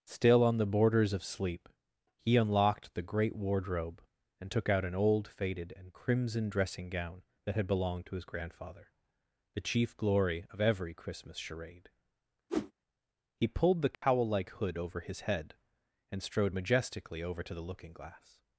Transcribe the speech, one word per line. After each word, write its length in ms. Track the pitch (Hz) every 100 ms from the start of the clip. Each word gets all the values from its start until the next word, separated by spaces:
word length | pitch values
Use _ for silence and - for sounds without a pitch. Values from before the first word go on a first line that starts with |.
Still 380 | - - 120 120
on 140 | 117 117
the 80 |
borders 480 | 104 104 113 113 104
of 100 | 95
sleep, 460 | - - 95 85 - _ _ _ _ _
he 180 | 113
unlocked 600 | 120 107 101 104 104 -
the 60 | -
great 340 | 90 104 110
wardrobe 680 | 110 98 98 92 87 82 85 - _ _ _
and 120 | 95
took 200 | 117 107
out 160 | 98 90
an 100 | 92
old 320 | 107 107
faded 480 | 104 - 95 90 85
and 180 | 90 92
crimson 560 | - - 123 120 110 107
dressing 400 | 98 95 - 90
gown 340 | 90 85 90 _ _
that 100 | -
had 120 | 101 92
belonged 380 | 95 92 90 -
to 80 |
his 100 | 92
grandfather, 680 | - 85 85 - 85 80 - _ _ _ _ _ _
the 80 | -
chief 360 | - 120 117 -
glory 480 | 107 101 92 85 85
of 120 | 98
every 320 | 107 95 85
Christmas 440 | 82 - 87 - -
charade. 520 | - 82 82 87 - _ _ _ _ _ _ - - _ _ _ _ _ _ _
He 120 | 113
pulled 340 | - 175 180
the 80 | 147
cowl 380 | - 135 127 113
like 220 | 104 92
hood 280 | - 98 85
over 220 | 87 87
his 220 | - -
head 320 | - 92 76 - _ _ _ _ _
and 120 | 101
strode 340 | - - 101
majestically 680 | 92 95 123 - 101 - 82
over 200 | 87 85
to 120 | -
the 80 | 85
looking 300 | 82 90 82
glass. 500 | 80 78 - _ _ _